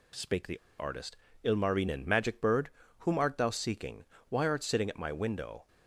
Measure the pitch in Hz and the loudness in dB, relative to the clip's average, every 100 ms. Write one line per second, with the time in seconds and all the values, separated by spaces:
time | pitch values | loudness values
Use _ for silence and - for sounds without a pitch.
0 | _ - - 92 - - _ - 71 64 | _ -14 -2 -2 -2 -12 _ -8 -6 -6
1 | - - - - - 107 98 98 92 69 | -10 -16 -20 -4 0 2 4 4 2 -2
2 | 67 110 113 - 110 120 147 - - _ | 2 2 2 0 2 2 0 -14 -20 _
3 | - 165 143 135 117 - - 104 65 55 | 0 2 0 2 0 0 -4 -4 -6 -10
4 | - - _ 127 156 147 - 117 101 - | -18 -20 _ 0 0 0 0 0 0 -2
5 | 78 76 110 104 58 53 - _ | -4 -2 -2 -2 -6 -12 -16 _